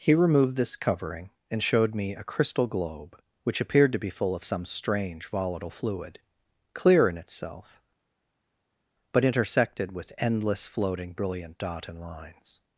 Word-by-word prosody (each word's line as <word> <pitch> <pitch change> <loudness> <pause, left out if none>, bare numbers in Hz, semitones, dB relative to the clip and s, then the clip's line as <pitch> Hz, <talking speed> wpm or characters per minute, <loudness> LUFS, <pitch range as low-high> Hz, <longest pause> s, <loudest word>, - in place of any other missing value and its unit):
He 150 - +6
removed 145 -6 +4
this 125 -3 +2
covering, 85 +3 -4 0.2
and 110 -1 -3
showed 110 0 +3
me 100 -2 -5
a - - -13
crystal 140 -4 +2
globe 85 -9 -7 0.3
which - - -1
appeared 140 -1 +5
to - - -2
be 100 - -5
full 95 0 -3
of 90 0 -8
some 90 -2 +2
strange 95 -3 -1
volatile 95 -4 -5
fluid, - - -7 0.6
clear 185 -2 +6
in 85 -2 -5
itself, - - -5 1.3
but 125 - +4
intersected 120 -6 +2
with 90 -2 -12
endless 105 -3 +1
floating 90 -4 -4
brilliant 90 -3 -7
dot 85 -4 -7
and 85 0 -14
lines. 80 -1 -11
100 Hz, 150 wpm, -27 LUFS, 90-120 Hz, 1.3 s, He